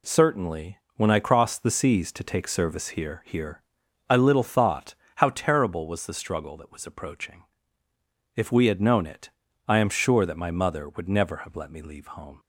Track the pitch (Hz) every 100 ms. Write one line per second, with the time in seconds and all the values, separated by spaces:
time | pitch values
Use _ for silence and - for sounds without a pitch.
0 | - - 160 104 87 78 82 - _ -
1 | 107 107 - 120 117 - 113 - 135 104
2 | 82 - - 95 - - 85 78 - -
3 | 78 76 - 85 76 - _ _ _ _
4 | _ 123 131 143 117 - 113 69 - -
5 | _ - 143 - - 147 113 85 80 85
6 | - - - 82 73 76 71 - 85 -
7 | - 71 - - _ _ _ _ _ _
8 | _ _ _ - 110 120 120 95 107 117
9 | 80 - - _ _ _ - 107 104 -
10 | - 123 90 80 87 87 92 78 73 -
11 | 85 104 98 - - 82 73 80 76 73
12 | - - 71 67